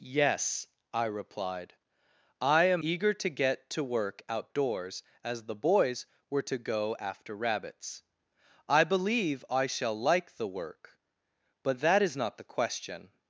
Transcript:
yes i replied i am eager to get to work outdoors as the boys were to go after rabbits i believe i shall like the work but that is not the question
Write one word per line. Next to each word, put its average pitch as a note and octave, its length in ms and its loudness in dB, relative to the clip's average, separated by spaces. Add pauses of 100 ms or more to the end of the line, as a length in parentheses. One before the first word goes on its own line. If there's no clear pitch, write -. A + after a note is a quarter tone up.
yes C3 600 0 (260)
i A#2 140 0
replied F#2+ 680 -6 (680)
i D3+ 220 6
am F3+ 200 4
eager F3 320 0
to - 160 -4
get C3+ 440 0
to D3+ 120 -2
work A2+ 460 -2
outdoors A2 760 -4 (180)
as A#2 220 -6
the A2 100 -8
boys C#3+ 520 2 (240)
were C#3 140 0
to C3+ 140 -4
go A2 400 -2
after G2+ 380 -8
rabbits G#2 640 -6 (680)
i D#3 160 6
believe F#3 640 0
i C3 160 2
shall A#2+ 280 -2
like D3 440 0
the A2 100 -2
work F2+ 500 -10 (640)
but B2+ 200 -2
that F#3 200 6
is D#3 140 0
not A#2 220 -2
the G#2+ 60 -14
question F#2+ 680 -4 (200)